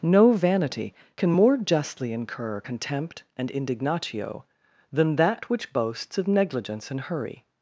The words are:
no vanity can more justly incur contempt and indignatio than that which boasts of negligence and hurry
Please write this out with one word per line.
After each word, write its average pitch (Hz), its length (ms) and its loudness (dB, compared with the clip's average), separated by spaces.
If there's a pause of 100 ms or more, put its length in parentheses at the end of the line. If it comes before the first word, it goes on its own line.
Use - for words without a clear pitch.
no 196 280 8
vanity 175 640 0 (200)
can 180 160 2
more 214 280 4
justly 147 560 -2
incur 113 480 -6
contempt 139 640 -8 (120)
and 127 140 -4
indignatio 131 920 -4 (480)
than 156 240 2
that 165 340 2
which - 240 -4
boasts 113 460 -4
of 185 80 -2
negligence 135 640 -2
and 135 80 -6
hurry 135 440 -8 (180)